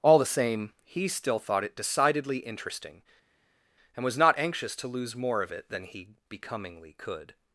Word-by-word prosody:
All 155 Hz, +2 st, +11 dB
the 135 Hz, -, +2 dB
same, 110 Hz, -5 st, 0 dB
he 180 Hz, +2 st, -3 dB
still 140 Hz, -10 st, 0 dB
thought 100 Hz, -2 st, 0 dB
it 105 Hz, -, -7 dB
decidedly 140 Hz, -1 st, +3 dB
interesting, 115 Hz, -4 st, -9 dB, 0.9 s
and 120 Hz, -, -6 dB
was 125 Hz, +1 st, 0 dB
not 160 Hz, +1 st, +9 dB
anxious 165 Hz, +4 st, -2 dB
to 130 Hz, -, -6 dB
lose 125 Hz, -2 st, -5 dB
more 125 Hz, 0 st, 0 dB
of -, -, -7 dB
it -, -, -10 dB
than -, -, -7 dB
he 95 Hz, +2 st, -15 dB
becomingly 90 Hz, -7 st, -11 dB
could. -, -, -10 dB
125 Hz, 175 wpm, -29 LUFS, 105-145 Hz, 0.9 s, All